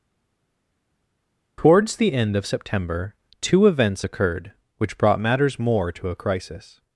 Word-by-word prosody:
Towards 195 +9 +5
the 215 -5 +1
end 110 -5 -1
of 100 - -3
September 90 -1 -5 0.3
two 185 +5 +5
events 110 - +1
occurred 95 -2 -4 0.3
which - - -5
brought - - +3
matters 130 +4 +1
more 110 -7 -1
to 90 +2 -9
a 85 - -7
crisis. 95 -2 -7
105 Hz, 130 wpm, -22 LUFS, 95-140 Hz, 0.3 s, Towards